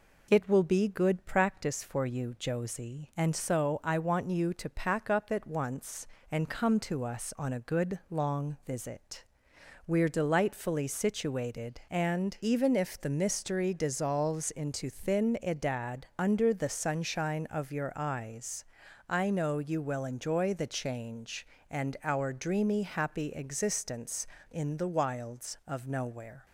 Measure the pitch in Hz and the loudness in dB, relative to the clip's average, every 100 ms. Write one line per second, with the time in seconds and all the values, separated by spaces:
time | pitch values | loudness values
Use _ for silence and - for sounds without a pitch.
0 | - - - 208 - 196 165 185 208 185 | -20 -20 4 4 8 4 6 4 4 4
1 | 185 185 - 190 190 - 147 - - 139 | 4 2 2 2 2 2 -4 -4 -4 -2
2 | 131 123 120 120 - 120 117 - 117 135 | 0 -2 -4 -4 -2 -2 -4 -6 -8 -10
3 | 151 - 165 156 - 170 147 151 160 160 | -8 0 2 2 2 2 4 0 0 0
4 | 165 175 180 180 170 175 - - 185 208 | 2 0 0 0 0 -2 -6 -4 0 0
5 | - 208 - 214 - 156 127 135 - - | 2 0 2 -4 -2 -2 -2 -4 -8 -12
6 | - - - 156 160 - 226 220 - 151 | -14 -18 -4 -2 -2 2 4 4 2 -2
7 | 120 120 - - 143 123 117 165 180 190 | -2 -4 -8 -4 -4 -4 0 0 0 -4
8 | _ 165 147 143 147 147 - 127 - 117 | _ -2 0 0 -2 -6 -6 -6 -6 -12
9 | _ - - _ _ - - - - 165 | _ -18 -18 _ _ -20 -20 -16 0 4
10 | 165 165 147 165 208 - - 156 139 - | 4 4 4 4 4 0 -2 0 -2 0
11 | 208 - 156 131 120 117 117 120 - 175 | 0 0 -2 -2 -4 -6 -10 -10 -4 0
12 | 170 175 190 - 214 240 269 233 180 - | 2 2 -2 -2 0 4 4 4 2 -2
13 | 151 143 196 - - 190 185 175 151 135 | -2 2 2 0 -2 0 0 2 0 0
14 | 147 143 151 160 156 - 147 - 135 - | 0 2 2 0 -4 -4 -4 -4 -6 -4
15 | - 202 220 233 185 156 143 127 120 127 | 0 2 4 2 -2 0 0 0 -4 -6
16 | - - 190 208 226 208 143 - 160 156 | -10 0 2 6 4 4 -2 -2 -2 -2
17 | 165 - 156 156 160 156 135 143 139 - | -2 -2 0 -2 -2 -4 -4 -4 -4 -2
18 | 151 127 110 113 - - - - - - | -2 -2 -6 -10 -10 -10 -12 -20 -20 -20
19 | - 175 196 190 156 147 147 160 143 139 | -2 0 2 2 2 0 0 -2 0 -2
20 | 135 127 156 160 190 180 147 - 139 123 | -2 -4 0 2 2 0 -2 -2 -2 -4
21 | 117 113 113 - - - _ 143 135 135 | -6 -10 -10 -12 -14 -20 _ -2 -2 -2
22 | 156 139 135 131 165 196 214 208 190 - | 0 0 0 -2 0 2 2 2 0 -2
23 | 151 - 151 156 135 139 208 - - 120 | -2 -2 -4 -6 -8 -2 0 0 -4 -8
24 | 117 - - - - 170 147 151 180 160 | -6 -8 -8 -14 -10 -4 -2 0 0 2
25 | 135 123 117 123 - - - 135 131 135 | 2 0 -8 -10 -12 -12 -8 -6 -2 -2
26 | 123 117 113 131 - | -2 -6 -14 -16 -20